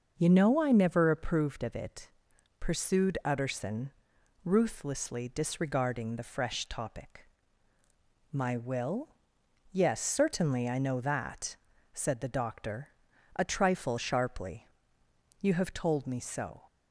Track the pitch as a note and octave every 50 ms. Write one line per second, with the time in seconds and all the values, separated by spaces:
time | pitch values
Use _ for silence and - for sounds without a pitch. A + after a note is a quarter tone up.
0 | _ _ _ - E3+ E3+ F3+ F#3 G3 G#3+ C4 D#4+ D#4 C#4+ B3+ G#3 F#3 F3 - F3+
1 | E3 D#3+ D#3 - - - F3 D#3+ D3+ C#3+ - - - A2+ - G#2+ - - _ -
2 | - _ _ _ _ _ _ _ _ _ _ _ - - E3 - - - F#3+ F#3+
3 | F#3+ F#3+ - - _ C#3+ C#3+ C3+ C3+ C3 - - - G2 G#2+ A2 B2+ C#3 _ _
4 | _ _ _ _ _ _ _ _ _ E3+ F#3 A3 A#3 A3 - - - C#3+ C#3 -
5 | - - C3 A#2+ B2 B2+ - - D#3 - - - E3+ C#3 D3 C3+ B2+ B2+ A#2+ B2
6 | A2+ A2+ A#2 A#2 A#2 - - - B2+ A2+ - - - - - - A2+ G#2+ _ -
7 | - - _ - - _ _ _ _ _ _ _ _ _ _ _ _ _ _ _
8 | _ _ _ _ _ _ - C#3 C3 B2 B2 A#2+ A#2 B2 C3 B2 A#2+ C3+ F#3 A#3+
9 | D#4 _ _ _ _ _ _ _ _ _ _ _ _ - - F#3 F3+ D3 A2 -
10 | - - - - C#4 C4+ - - F3+ D3 C3 B2 A#2+ A#2+ B2 C3 C3+ C3+ C3 B2+
11 | A#2+ C#3+ D3 C3+ - - B2+ - - - - _ _ _ _ _ _ _ _ -
12 | - D3+ C3 A2+ C#3 B2+ - C3+ A#2+ A2 - - - - G#2 A#2 C#3+ - _ _
13 | _ _ _ _ _ _ - - F3+ - - - G3+ F#3 F#3 - - - A#2+ A#2+
14 | - - - B2 B2+ B2 - - F2+ F#2 - A#2 _ _ _ _ _ _ _ _
15 | _ _ _ _ _ _ _ _ - G3 F3+ E3+ F#3+ - - - - E3+ D#3 C#3+
16 | B2 C3 B2+ B2 - - - - A2 - - - - _ _ _ _ _